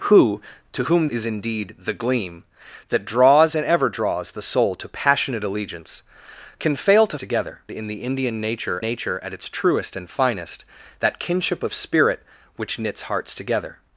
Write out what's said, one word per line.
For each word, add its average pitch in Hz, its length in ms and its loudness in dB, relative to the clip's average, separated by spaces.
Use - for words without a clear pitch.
Who, 123 360 6
to 127 140 -4
whom 160 240 2
is 113 160 -4
indeed 107 540 -6
"The 104 140 -4
Gleam," 95 500 -2
that 104 160 0
draws 135 500 6
and 151 100 0
ever 143 220 2
draws 98 440 -2
the 104 100 -10
soul 110 340 0
to - 120 -14
passionate 131 580 0
allegiance, 98 560 -8
can 151 160 0
fail 208 320 4
to 151 100 -8
together 101 560 -4
in 107 160 -6
the 104 160 -8
Indian 127 380 -2
nature 104 400 -4
nature 113 420 -4
at 95 100 -8
its - 140 -12
truest - 480 0
and 90 140 -8
finest 113 560 -2
that - 200 0
kinship - 440 -2
of 113 100 -4
spirit 139 480 2
which 110 200 -4
knits 110 260 -4
hearts - 300 -4
together? 98 460 -4